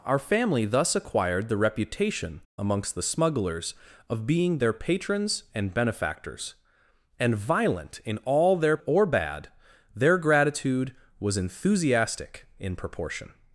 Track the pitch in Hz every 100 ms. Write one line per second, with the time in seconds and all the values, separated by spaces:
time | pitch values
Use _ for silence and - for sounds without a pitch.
0 | - 139 - 208 240 131 107 123 170 202
1 | - 110 90 90 113 104 107 - 104 -
2 | 208 - 82 85 - - 101 101 - -
3 | - - 165 135 90 82 - - - -
4 | _ 113 110 170 175 160 117 110 - 185
5 | - 202 208 - - 110 98 104 120 -
6 | 82 - - 58 - - _ _ _ _
7 | _ _ 123 110 107 175 220 87 73 -
8 | - 107 123 143 180 185 156 151 - 170
9 | 208 117 78 76 - - - - _ 104
10 | 143 180 156 147 147 143 135 131 135 -
11 | _ - 101 101 90 - 185 208 156 120
12 | 113 - 71 - - - 95 87 85 -
13 | 78 - - - _